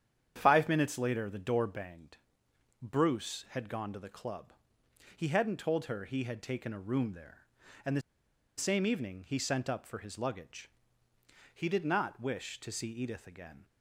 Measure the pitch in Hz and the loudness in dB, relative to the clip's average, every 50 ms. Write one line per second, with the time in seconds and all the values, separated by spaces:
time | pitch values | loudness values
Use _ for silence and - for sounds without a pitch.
0 | _ _ _ _ _ _ _ - - 139 147 160 156 165 160 156 147 - - - | _ _ _ _ _ _ _ 6 8 10 10 10 8 6 4 4 4 2 2 0
1 | 123 123 123 113 110 101 98 101 92 123 120 120 117 110 95 104 95 90 87 85 | 0 0 0 0 -2 -4 -6 -6 0 2 2 2 2 0 -2 -8 -8 -8 -12 -16
2 | 82 73 - _ _ _ _ _ _ _ _ _ _ _ _ _ 131 107 - 139 | -18 -20 -20 _ _ _ _ _ _ _ _ _ _ _ _ _ -12 -2 2 4
3 | 160 165 131 107 - - - - - - - 131 113 104 117 113 107 104 101 101 | 4 4 4 2 -2 -8 -8 -10 -12 -6 -6 -6 -4 -4 -4 -2 -2 -4 -4 -6
4 | 95 98 - - - 120 101 85 - - - _ _ _ _ _ _ _ _ _ | -10 -12 -14 -8 -6 -6 -6 -6 -10 -16 -20 _ _ _ _ _ _ _ _ _
5 | - - - - 170 147 143 202 233 220 190 - - 160 160 160 - - 117 101 | -20 -20 -6 -4 -2 2 2 2 2 2 -2 -2 0 2 2 2 0 -2 -6 -6
6 | 98 98 131 131 127 120 117 110 - - 131 120 - 120 110 101 95 101 123 139 | -4 -4 -4 -4 -2 -4 -6 -8 -6 -6 -6 -4 -4 -6 -8 -6 -4 0 2 2
7 | 127 110 92 85 80 73 - - _ _ _ _ - - - - - 139 139 143 | 2 0 -2 -8 -12 -16 -20 -20 _ _ _ _ -20 -20 -20 -6 -2 0 0 0
8 | - _ _ _ _ _ _ _ _ _ _ - - - 196 196 185 214 240 180 | -2 _ _ _ _ _ _ _ _ _ _ -2 0 2 2 4 4 2 2 0
9 | 123 98 92 92 92 - 139 127 - - 139 131 123 - 123 107 - - - 104 | -2 -6 -8 -10 -4 -2 -2 0 2 2 0 2 2 0 -2 -2 -4 -10 -10 -10
10 | - 104 - - 117 131 110 95 80 - - - - - _ _ _ _ _ _ | -8 -10 -4 -2 -2 -2 -2 -4 -10 -14 -16 -18 -18 -18 _ _ _ _ _ _
11 | _ _ _ _ _ - - - - - _ - 165 170 190 196 165 151 165 202 | _ _ _ _ _ -20 -20 -20 -20 -20 _ -4 0 2 2 2 2 2 2 2
12 | 160 110 - - 117 135 120 92 - - - - - 120 107 - 117 113 113 117 | 2 0 -4 -4 -2 -2 -2 -2 -4 -10 -10 -10 -10 -8 -6 -6 -6 -6 -4 -4
13 | 127 117 110 95 - 95 87 92 87 80 76 67 - _ _ _ | -4 -4 -4 -8 -10 -16 -16 -14 -14 -14 -14 -18 -20 _ _ _